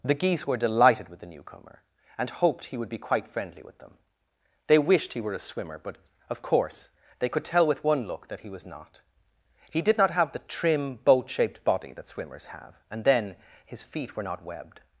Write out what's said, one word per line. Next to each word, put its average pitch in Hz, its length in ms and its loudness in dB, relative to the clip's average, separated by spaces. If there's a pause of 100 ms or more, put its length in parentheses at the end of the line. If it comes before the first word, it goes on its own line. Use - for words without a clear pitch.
The 139 120 2
Geese 175 320 0
were 131 100 0
delighted 113 520 4
with 87 100 -18
the 90 80 -14
newcomer, - 560 -20 (340)
and 123 120 -2
hoped - 360 0
he - 120 -8
would 113 120 -6
be 113 80 -8
quite 113 300 -2
friendly 92 340 -8
with - 160 -20
them. - 160 -20 (720)
They 156 140 6
wished 160 340 2
he 123 80 -6
were 107 120 -6
a 92 60 -8
swimmer, 80 400 -10
but - 180 -12 (320)
of - 120 -8
course - 480 0 (300)
they 123 100 -2
could 151 160 -4
tell 175 220 2
with 147 160 -2
one 147 240 0
look 85 200 -10
that 101 120 -10
he 107 100 -14
was 90 160 -12
not. 78 360 -16 (680)
He 160 140 -2
did 214 160 2
not 190 100 6
have 165 220 0
the - 100 -8
trim, 143 540 -2 (100)
boat 131 240 6
shaped - 340 0
body 71 300 0
that 78 140 -16
swimmers 71 400 -12
have, - 300 -18 (120)
and 110 160 -8
then, 113 300 4 (280)
his - 200 -16
feet - 320 -10
were 107 80 -6
not 90 200 -6
webbed. 82 380 -14 (180)